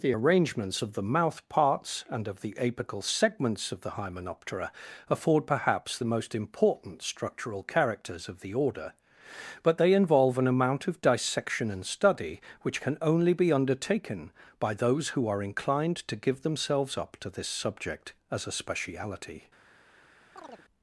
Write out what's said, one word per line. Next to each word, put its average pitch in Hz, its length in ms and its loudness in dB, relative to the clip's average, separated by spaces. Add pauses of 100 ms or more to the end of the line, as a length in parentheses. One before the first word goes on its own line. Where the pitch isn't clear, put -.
The 135 120 4
arrangements 123 680 2
of 107 120 -4
the 104 100 -4
mouth 151 460 0
parts - 600 2
and 110 200 -6
of 101 120 -10
the 107 120 -6
apical 123 500 -4
segments 147 720 0
of 92 80 -10
the - 100 -8
Hymenoptera 92 800 -8 (380)
afford 151 360 2
perhaps - 540 0
the 120 80 -4
most 113 300 -2
important 107 640 -2
structural - 640 -8
characters 104 680 -2
of 92 120 -12
the 98 120 -10
order, 117 400 -2 (720)
but 165 160 4
they 180 160 8
involve 143 440 6
an 127 120 4
amount 127 400 2
of 139 120 -6
dissection - 720 0
and 92 160 -8
study - 540 2 (220)
which - 180 -4
can 143 200 -2
only 170 320 4
be 170 200 4
undertaken 131 800 0 (260)
by 110 140 0
those 123 360 0
who 117 200 0
are 101 120 0
inclined 143 540 0 (140)
to 110 80 -6
give 131 240 0
themselves 143 560 -2
up - 240 -8
to 104 80 -10
this 87 180 -8
subject - 680 -6 (160)
as - 160 -6
a 95 80 -8
speciality. 90 880 -8 (1400)